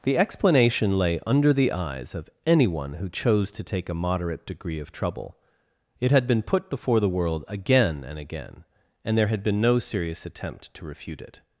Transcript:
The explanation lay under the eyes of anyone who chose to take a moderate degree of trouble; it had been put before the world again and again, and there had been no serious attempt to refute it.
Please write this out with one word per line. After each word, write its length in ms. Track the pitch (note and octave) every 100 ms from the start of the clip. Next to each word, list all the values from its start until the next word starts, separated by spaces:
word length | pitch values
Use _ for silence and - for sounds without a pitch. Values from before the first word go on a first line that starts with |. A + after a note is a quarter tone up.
The 140 | - C#3
explanation 800 | G#3 - G3 D3 A#2+ - G2+ F#2+
lay 220 | F2 E2+ -
under 260 | C3+ D3
the 180 | C#3 C3+
eyes 440 | F2+ D#2+ C2 B1+
of 140 | F2+ D2+ _ -
anyone 480 | E3 A2 D#2+ C#2
who 120 | D#2+ F#2
chose 440 | - B2 G#2+ G2
to 120 | -
take 240 | F#2 F#2+ F2+
a 60 |
moderate 540 | E2+ F2+ F2+ E2+ D#2+ -
degree 320 | F2 F2 D#2+
of 120 | D2
trouble; 460 | - F#2 B1+ G1+ - _ _ _ _ _ _
it 100 | B2+
had 160 | C#3
been 160 | B2 A2+
put 300 | - F#3 -
before 280 | B2+ - A2+
the 120 | G#2
world 340 | F2+ E2+ D#2+ -
again 560 | G2+ F#2+ B2+ F#2+ D2+
and 140 | B1+ D2+
again, 460 | D2 D#2+ G#1+ G1+ - _ _ _
and 100 | A2+
there 120 | A2 G#2
had 160 | G#2
been 180 | G#2+ G#2
no 160 | A#2 B2
serious 480 | - G#2 E2+ E2
attempt 480 | - - E2+ - -
to 120 | -
refute 360 | D#2+ C#2+ - D2+
it. 200 | - - _ _